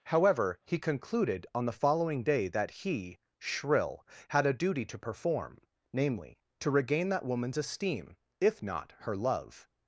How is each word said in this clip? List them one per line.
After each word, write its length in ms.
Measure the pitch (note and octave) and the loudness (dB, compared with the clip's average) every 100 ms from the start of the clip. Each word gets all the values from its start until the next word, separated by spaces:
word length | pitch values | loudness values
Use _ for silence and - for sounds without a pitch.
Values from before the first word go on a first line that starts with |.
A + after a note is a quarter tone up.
However, 540 | - D#3+ G3 C#3+ F#2+ F2+ | 2 4 6 4 2 -2
he 120 | - E3+ | -4 -2
concluded 680 | - C#3 - A#3 D#3+ F#2+ - | 0 -4 -2 0 2 0 -4
on 100 | A#2+ | -2
the 60 | A#2+ | -2
following 520 | - C#3+ D#3+ E3 C#3+ | 2 2 2 0 0
day 240 | A2+ C#3+ F#2 | 2 2 2
that 220 | G#2+ G#2 | -2 -2
he 460 | - G3 C3+ F2+ F2 _ _ | -4 -4 -4 -6 -14 _ _
shrill 640 | - - C#3 C#3 D#2+ - _ - - | -8 -6 2 2 2 -6 _ -20 0
had 160 | C#3+ | 2
a 80 | C#3 | 2
duty 320 | B2+ F#3 C#3+ | 2 0 -2
to 120 | A2 A2+ | -4 -8
perform, 640 | A#2 A2 E3+ C#3+ C#2+ - _ _ _ | -10 -4 -2 -2 -6 -14 _ _ _
namely, 440 | B2+ C#3+ A2 C#2+ - _ _ | -2 0 -2 -8 -20 _ _
to 100 | D#3 | 2
regain 400 | C#3 B2 D3+ F#3+ | 2 2 0 0
that 160 | F#3+ | -2
woman's 320 | B2+ B2 A#2+ C#3 | -2 -2 -2 -4
esteem, 600 | D3 - G3 D3 C2+ - _ _ | -6 -4 -4 -4 -8 -20 _ _
if 220 | G3+ G#3+ | 2 2
not 300 | G2+ E2 - - | -6 -6 -8 -10
her 180 | - G2 | -6 -2
love. 520 | B2 F#2+ A#1 - - _ | 0 -2 -4 -20 -20 _